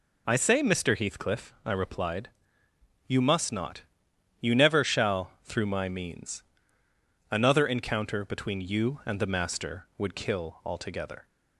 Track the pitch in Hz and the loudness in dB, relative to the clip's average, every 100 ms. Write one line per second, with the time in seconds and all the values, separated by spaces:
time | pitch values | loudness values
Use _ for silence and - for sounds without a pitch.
0 | _ _ - 120 - 254 269 175 - 104 | _ _ 0 2 4 4 4 2 2 2
1 | 101 - 95 104 - _ 117 95 92 - | 0 -2 -4 -4 -6 _ -4 -2 -2 -4
2 | 87 87 123 _ _ _ _ _ _ _ | -4 -4 -10 _ _ _ _ _ _ _
3 | _ 131 127 160 - 104 82 - - _ | _ 2 4 2 0 -4 -6 -10 -20 _
4 | _ _ _ _ 117 120 151 151 131 - | _ _ _ _ 2 6 6 6 2 2
5 | 107 95 92 _ - - 104 98 95 92 | 2 2 -4 _ -4 -2 0 0 -2 -4
6 | 87 - - - _ _ _ _ _ _ | -8 -10 -12 -12 _ _ _ _ _ _
7 | _ _ _ 107 123 147 143 123 - 110 | _ _ _ 2 4 4 2 0 -2 -2
8 | 104 104 101 - - 98 90 107 113 143 | -2 -4 -4 -6 -4 -4 -2 0 0 -2
9 | - 98 101 92 87 - 78 85 - - | -6 -4 -2 0 -2 -4 -6 -10 -14 -6
10 | 101 - - 98 82 - - 87 - 87 | -6 -4 -4 -4 -4 -10 -8 -8 -8 -8
11 | 76 - - _ _ | -8 -12 -18 _ _